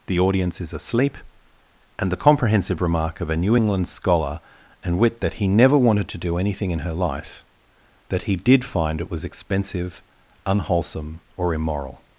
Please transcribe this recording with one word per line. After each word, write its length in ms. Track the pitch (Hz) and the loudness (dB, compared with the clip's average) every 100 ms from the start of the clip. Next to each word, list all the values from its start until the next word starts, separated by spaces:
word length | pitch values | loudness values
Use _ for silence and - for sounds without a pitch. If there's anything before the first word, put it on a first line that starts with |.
| - | -2
The 120 | 90 | 2
audience 400 | 92 95 90 - | 2 2 -2 -4
is 140 | 87 | -8
asleep"; 440 | 82 - 117 135 - - - _ _ _ _ _ - | -6 -2 0 0 -2 -20 -20 _ _ _ _ _ -4
and 120 | 95 | -2
the 60 | 92 | 2
comprehensive 640 | 147 147 113 107 - 85 | 4 4 4 2 2 0
remark 400 | 85 82 80 - | 2 2 -2 -4
of 80 | 78 | -2
a 80 | 80 | 0
New 180 | 92 | 2
England 340 | 120 110 95 90 | 2 2 0 -2
scholar 520 | - - 85 71 78 - - - _ | -2 2 2 0 -6 -12 -20 -20 _
and 160 | 92 87 | -2 2
wit 220 | 113 - | 2 2
that 140 | 87 | -4
he 140 | - 98 | 0 2
never 300 | 104 131 143 | 4 6 6
wanted 300 | 120 104 - | 4 2 -2
to 100 | 90 | -4
do 200 | 87 85 | -4 -2
anything 320 | 98 98 95 | -2 -2 -2
in 100 | 82 | -2
her 140 | 80 | -4
life, 500 | 80 87 69 - - _ _ _ _ _ _ _ | -2 -2 -4 -10 -20 _ _ _ _ _ _ _
that 160 | 92 | -4
he 120 | - 92 | -2 0
did 280 | 123 131 | 4 4
find 360 | - 92 78 80 | 4 -2 0 -2
it 100 | 85 | -4
was 140 | 82 | -6
expensive, 800 | 87 - - 98 98 92 90 - _ _ _ _ - | -4 -6 -2 -2 -2 -4 -6 -10 _ _ _ _ -2
unwholesome, 760 | 98 80 87 - - 76 82 _ - | -2 2 0 0 -6 -8 -12 _ -4
or 180 | 87 | -2
immoral. 480 | 80 80 73 67 64 _ | 0 -2 -2 -6 -12 _